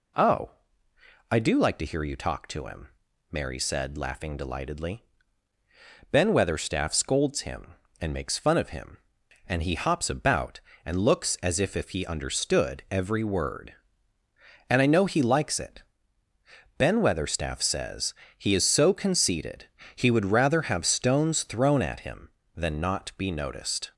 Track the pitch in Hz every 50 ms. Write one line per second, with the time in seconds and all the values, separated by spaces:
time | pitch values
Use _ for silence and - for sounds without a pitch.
0 | _ _ _ - 185 233 - - - - _ _ _ _ _ _ _ _ _ _
1 | - - - _ _ _ 113 117 113 143 233 294 208 117 - - 80 - - 78
2 | 76 71 67 - - 90 73 - - - - 76 65 50 50 - - - _ _
3 | _ _ _ _ _ _ - 76 69 64 64 65 - - - 71 67 67 71 73
4 | 69 65 65 - - 76 73 69 69 65 64 67 67 65 76 73 80 85 101 113
5 | _ _ _ _ _ _ _ _ _ _ _ _ _ _ _ _ - - - -
6 | - _ - 139 175 226 196 127 98 85 80 76 - - 76 76 73 78 - -
7 | - - 131 139 147 135 139 - - - 64 - - - 82 _ _ _ _ _
8 | 87 80 71 69 69 - - - - 147 165 156 107 - 82 69 50 50 - _
9 | _ _ _ _ _ _ - _ _ - 95 85 80 90 82 - - 165 175 170
10 | - - - 64 - 139 123 76 62 - - - _ - - _ _ - 85 92
11 | 101 127 175 - - - - - - 90 85 92 98 - - 85 - - - 92
12 | 90 - 82 78 67 67 - - - - 190 175 90 64 67 - - - 98 95
13 | 92 95 110 110 110 107 98 90 76 64 50 50 - - - _ _ _ _ _
14 | _ _ _ _ _ _ _ _ - - - - _ _ 120 131 135 143 151 175
15 | 196 180 - 160 127 113 123 147 151 - - - - - _ - _ _ _ _
16 | _ _ _ _ _ _ _ _ _ _ - - _ _ _ _ 127 156 208 233
17 | 196 123 90 80 73 - - - - 67 64 - - - - 69 65 50 50 -
18 | - - - - - - _ _ - 101 98 90 - - - - 143 180 196 -
19 | - 196 180 - - - 90 78 - - - - - _ _ _ - - - -
20 | - 123 117 113 98 95 104 117 131 143 156 160 147 - 107 87 80 - - -
21 | - 127 131 147 156 160 156 - - - - 107 131 143 147 135 95 67 58 -
22 | - 65 55 50 87 - _ _ _ _ _ 82 82 82 76 76 85 92 95 -
23 | - - - - 95 95 85 76 73 65 - - - - - - - - _